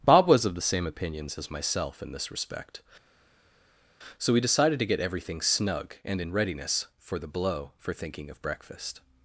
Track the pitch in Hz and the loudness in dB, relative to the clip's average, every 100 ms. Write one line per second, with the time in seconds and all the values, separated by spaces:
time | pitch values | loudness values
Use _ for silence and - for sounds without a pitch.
0 | - 165 180 131 107 87 - 92 85 - | 10 8 10 6 4 -2 -2 -2 -2 -4
1 | 85 78 71 - 76 76 - 92 73 - | -6 -6 -10 -10 -10 -6 -4 -2 -4 -8
2 | 69 67 - - - - - - _ - | -12 -8 -8 -8 -8 -10 -12 -20 _ -20
3 | _ _ _ _ _ _ _ _ _ _ | _ _ _ _ _ _ _ _ _ _
4 | - - - 120 123 - 151 143 107 98 | -20 -2 4 4 4 4 4 4 0 0
5 | 90 87 - 82 - - 101 82 - - | 0 -4 -6 -4 0 0 0 -2 -6 -14
6 | - 95 85 98 98 73 69 - - _ | -6 -4 -2 0 -2 -4 -4 -4 -6 _
7 | - 87 76 90 95 78 71 _ - 87 | -8 -8 -6 -2 -2 -2 -8 _ -8 -6
8 | 82 76 71 73 73 - - - - - | -8 -10 -14 -8 -8 -8 -12 -12 -12 -14
9 | _ _ | _ _